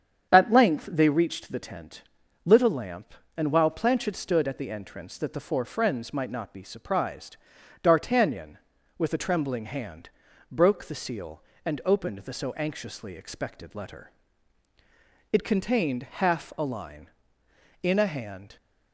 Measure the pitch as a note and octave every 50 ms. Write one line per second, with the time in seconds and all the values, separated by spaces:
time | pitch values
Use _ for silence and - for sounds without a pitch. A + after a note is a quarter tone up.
0 | _ _ _ _ _ _ - F#3 F#3 - G#3 - B3+ F3 D#3 - - - C#3+ D3+
1 | D#3 D#3 C#3 D#3+ F3 D#3 - - - - - A#2+ - - A2+ E2+ D#2+ D#2 - -
2 | _ _ _ _ _ _ _ _ _ E3 G#3 B3 B3+ A3+ E3+ C3 G#2+ F#2 F2 F#2
3 | A#2 _ - - _ _ _ - D#3 D3 C#3+ E3 D#3+ D#3 D#3 - - A#3 C4 B3
4 | - G#3+ F#3 - - - F3 E3 C#3+ C3+ C3 - C#3 - A2 G#2 G2 - - G2
5 | E2 - - - D#3 C3+ - C#3+ - - D#3+ C3 A#2+ - - A3 A3+ G3+ C#3+ A#2+
6 | A#2 - - C#3+ C3 G#2 A#2+ A#2+ G#2 - - G2 F#2+ - - A#2 _ - F#3+ F3+
7 | C3+ G2 D2 - - - - - _ _ _ - - - - _ - E3+ E3 D3+
8 | - - B3 B3+ A3 D#3 A#2 F2+ D#2 D#2 - - _ _ _ _ _ _ _ -
9 | E3 D3+ - D3+ - - F3+ E3+ D3 C#3 B2+ A#2 A2 A2 C3+ C#3 A#2 F#2+ D#2 E2+
10 | - - _ _ _ _ - - - _ C3 B2 E3+ F#3+ G#3 G3 - - D3 -
11 | - - A#2+ G#2 F2+ D#2+ D#2 - _ _ _ _ _ E3+ D3+ C3 - F#3 G3 G3+
12 | - C3 G#2 F#2+ F2+ - - - D3 B2+ - - D3+ D#3 - - - A#2 - -
13 | - G2+ F2+ D#2+ - - - - C#3 B2 - - E2+ D#2+ - G#2 G2 F2 - C#2+
14 | - - _ _ _ _ _ _ _ _ _ _ _ _ _ _ _ _ _ _
15 | _ _ _ _ _ _ - G#3 - - G#3 F#3+ - - B3+ A#3 F3+ D3 B2+ A#2+
16 | B2 - - - G3 F3+ E3+ - - - - - D3+ C3+ B2 G#2 F2 D2+ D2+ D2+
17 | D#2+ - _ _ _ _ _ _ _ _ _ _ _ _ _ _ - F3 F#3+ G3+
18 | G#3 G3 D3+ C3+ A2+ G#2 G2 F#2 G2+ A2+ - _ _ _ _ _ _ _